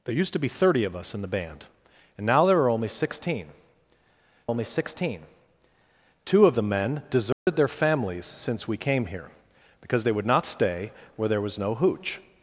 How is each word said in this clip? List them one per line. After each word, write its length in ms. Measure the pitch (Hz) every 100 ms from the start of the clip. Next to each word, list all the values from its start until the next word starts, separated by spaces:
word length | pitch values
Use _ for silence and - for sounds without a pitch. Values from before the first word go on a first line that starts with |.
There 100 | -
used 180 | 123 185
to 60 | 175
be 80 | 139
thirty 360 | - 190 143
of 120 | 101
us 180 | 87 87
in 80 | 101
the 60 | 95
band, 380 | 98 82 76 - _ _ _ _ -
and 80 |
now 200 | 104 131
there 140 | 180 180
are 100 | 127
only 180 | 113 110
sixteen 600 | - 156 - 175 135 80 - _ _ _ _ _ _ _ _ -
only 180 | 117
sixteen. 580 | 110 - - - 175 90 78 _ _ _ _ _ _ _ _ _
Two 220 | - 196 196
of 100 |
the 80 | 120
men 400 | 104 101 101 147 -
deserted 460 | 127 104 131 - 160
their 120 | 139
families 580 | - 156 151 101 87 -
since 400 | - - 113 -
we 100 | 107
came 300 | 143 135 104
here, 240 | 90 69 - _ _ _ _
because 240 | - 120
they 80 | 113
would 140 | 104 104
not 200 | 139 -
stay 460 | - 104 87 104 - - -
where 120 | 110
there 120 | 104
was 180 | 101 98
no 160 | 101
hooch." 460 | 113 180 - - - - _